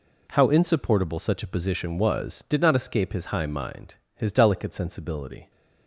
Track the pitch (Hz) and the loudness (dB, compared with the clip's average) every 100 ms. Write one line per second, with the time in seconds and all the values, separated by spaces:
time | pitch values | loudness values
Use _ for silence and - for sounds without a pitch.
0 | _ _ _ - 131 151 175 156 - 104 | _ _ _ 2 4 4 4 0 2 2
1 | 85 80 - 98 90 92 90 90 85 85 | 2 -2 -2 -2 -2 -4 -2 -2 -4 0
2 | 107 58 - - - 147 170 131 - 117 | 0 0 -4 -10 -4 2 4 2 0 -2
3 | 95 95 - 98 76 73 62 50 - - | -2 -4 -4 -4 -2 -4 -6 -10 -18 -20
4 | _ _ 107 - 110 95 101 - 87 - | _ _ 0 4 4 4 -4 -6 -6 -6
5 | 82 76 67 - - _ _ _ | -6 -6 -8 -12 -18 _ _ _